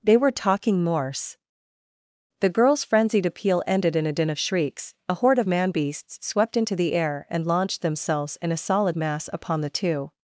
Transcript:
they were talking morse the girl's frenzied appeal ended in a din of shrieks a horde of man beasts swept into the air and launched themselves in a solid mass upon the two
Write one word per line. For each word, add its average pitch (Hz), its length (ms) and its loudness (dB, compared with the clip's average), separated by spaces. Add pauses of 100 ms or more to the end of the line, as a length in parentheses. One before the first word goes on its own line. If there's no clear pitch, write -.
they 220 140 6
were 269 140 4
talking 196 520 0
morse 147 540 -4 (1000)
the 196 100 2
girl's 254 340 4
frenzied 220 420 2
appeal 180 420 0
ended 180 280 2
in 156 120 2
a 151 40 0
din 156 200 0
of 151 80 -6
shrieks - 560 -4 (120)
a 180 60 -2
horde 247 240 4
of 226 100 0
man 180 260 0
beasts 147 540 -4
swept - 300 0
into 226 200 0
the 175 180 0
air 151 360 -2
and 165 160 -2
launched 180 360 -2
themselves 151 600 -4
in 165 100 -2
a 165 60 -2
solid 190 380 0
mass 156 380 -4
upon 160 260 -4
the 147 100 -4
two 147 420 -4 (220)